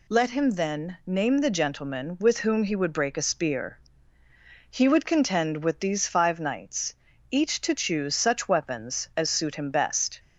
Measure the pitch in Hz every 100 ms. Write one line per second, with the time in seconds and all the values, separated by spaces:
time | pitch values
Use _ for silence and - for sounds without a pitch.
0 | _ 220 247 247 277 180 156 151 165 180
1 | - 185 220 285 285 175 147 139 143 131
2 | 147 175 214 226 220 220 202 208 180 156
3 | 139 151 143 - 160 131 - - _ _
4 | _ _ _ - - - _ - 262 311
5 | - 320 262 180 160 151 160 156 196 202
6 | - 180 170 165 147 110 95 - - -
7 | _ _ _ 262 311 - - 320 - 160
8 | 143 - 226 240 - 170 143 120 117 -
9 | - - 160 - 156 147 143 147 131 -
10 | - - _